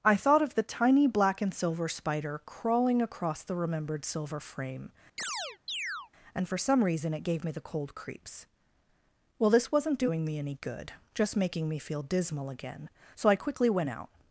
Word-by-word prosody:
I 215 0 +8
thought 285 +9 +6
of 300 -4 -1
the 220 - +3
tiny 255 +6 +5
black 200 -5 +3
and 195 -2 -1
silver 165 -1 -2
spider 150 -2 -3
crawling 240 +1 +2
across 170 -8 -4
the 190 - -6
remembered 155 -4 -3
silver 150 -1 -4
frame, 130 -2 -9 1.5
and 185 0 -2
for 185 - -2
some 265 +6 +4
reason 165 -3 0
it 155 - -5
gave 170 -2 -2
me 160 - -2
the 160 - -8
cold 145 -3 -7
creeps. - - -12 0.9
Well, 215 -2 +5
this 235 0 +5
wasn't 295 -2 +2
doing 165 -11 +1
me 155 -1 -3
any 140 -1 -5
good, - - -8 0.2
just 215 -2 0
making 170 -5 0
me 155 -1 -3
feel 150 +1 -6
dismal 150 -3 -2
again, 135 +4 -11 0.3
so 215 - +5
I 200 - +7
quickly 255 +1 0
went 180 -10 +1
out. 115 - -10
175 Hz, 180 wpm, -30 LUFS, 155-225 Hz, 1.5 s, I